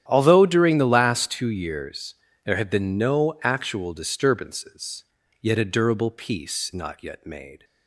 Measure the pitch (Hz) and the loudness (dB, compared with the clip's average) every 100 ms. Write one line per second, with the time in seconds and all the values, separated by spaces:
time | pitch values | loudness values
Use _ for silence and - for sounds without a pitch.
0 | - 131 139 185 196 175 170 156 131 120 | 2 4 8 8 6 4 4 4 4 4
1 | 120 120 - - 120 101 85 76 69 - | 4 0 -4 -4 -4 -4 -4 -6 -8 -14
2 | - - _ _ - 95 101 104 98 98 | -18 -20 _ _ -2 -2 0 -2 0 0
3 | 120 147 151 - 120 131 - 104 87 82 | 0 0 0 0 -2 -2 -4 -6 -8 -8
4 | 78 - 139 117 - - - _ - - | -10 0 0 0 -4 -12 -14 _ -16 -16
5 | _ _ _ _ 110 110 104 117 117 110 | _ _ _ _ -2 -2 0 0 0 0
6 | 113 - - 98 67 - - 92 78 76 | -4 -6 -8 -8 -6 -8 -8 -8 -10 -12
7 | 82 - 80 73 67 65 _ _ | -16 -14 -14 -14 -16 -20 _ _